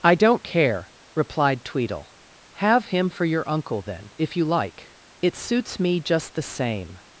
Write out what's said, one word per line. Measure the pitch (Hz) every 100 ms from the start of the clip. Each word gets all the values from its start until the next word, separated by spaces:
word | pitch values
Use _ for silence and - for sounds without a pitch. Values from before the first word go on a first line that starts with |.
I | 170
don't | 175 214 240
care," | - 170 139 95 85 - -
replied | - 147 - 143 131
Tweedle." | - 139 113 82 - - - - -
Have | - 202 240
him | - 180 185
for | -
your | 170 160 -
uncle, | 156 - 110
then, | 101 87 104 -
if | 160 175
you |
like. | 156 170 98 - - - - -
It | 180
suits | - - 240 - -
me | 180 175
just | - 165 -
the | -
same." | - - 120 107 82 90 - -